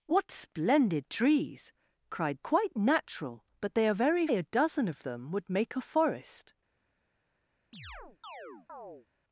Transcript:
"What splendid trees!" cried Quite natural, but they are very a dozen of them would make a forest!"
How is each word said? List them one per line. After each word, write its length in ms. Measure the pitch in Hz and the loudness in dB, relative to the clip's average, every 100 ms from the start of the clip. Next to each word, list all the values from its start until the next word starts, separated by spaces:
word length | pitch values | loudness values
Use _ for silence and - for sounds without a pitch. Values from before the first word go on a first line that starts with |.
| - | 2
"What 240 | 349 - | 2 2
splendid 760 | - - - 170 302 233 160 - | -10 -8 -2 4 4 4 2 -2
trees!" 600 | - 254 302 135 - - _ _ _ _ | 0 4 4 0 -8 -16 _ _ _ _
cried 320 | - 156 143 | -4 -2 -2
Quite 400 | - 320 440 226 | 0 0 2 0
natural, 680 | 208 320 - - 139 117 _ _ | 2 2 0 -8 -8 -10 _ _
but 140 | 202 | -2
they 160 | 226 220 | 2 2
are 80 | 196 | 4
very 300 | 262 349 330 | 2 2 2
a 200 | 208 165 | 0 0
dozen 380 | 233 320 - 214 | 0 2 2 -2
of 140 | 147 | -2
them 280 | 135 120 131 | -8 -8 -6
would 160 | 196 - | -6 -2
make 280 | 185 233 | -2 0
a 60 | 262 | -4
forest!" 760 | - 311 320 127 - - - _ _ _ _ _ _ _ _ _ _ _ _ - - 640 381 208 - 740 539 247 247 285 202 170 _ _ _ | -2 2 2 0 -10 -18 -20 _ _ _ _ _ _ _ _ _ _ _ _ -18 -16 -14 -16 -18 -16 -12 -14 -16 -16 -14 -14 -16 _ _ _